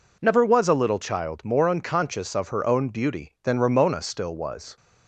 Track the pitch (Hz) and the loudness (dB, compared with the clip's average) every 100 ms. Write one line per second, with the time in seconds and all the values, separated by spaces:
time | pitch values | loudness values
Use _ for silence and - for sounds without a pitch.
0 | _ _ 220 220 233 240 175 147 120 104 | _ _ 2 4 4 4 4 2 2 0
1 | - 95 80 80 107 123 170 175 - 170 | -2 -4 -4 -6 -2 2 2 0 -2 -2
2 | 160 104 92 101 95 110 - 127 135 110 | -2 -6 -4 -6 -4 -2 0 0 0 -4
3 | 135 87 76 _ - 123 123 123 170 92 | -4 -6 -14 _ -2 2 2 4 2 0
4 | - - 87 82 76 57 - - _ _ | -8 -6 -6 -6 -8 -10 -16 -20 _ _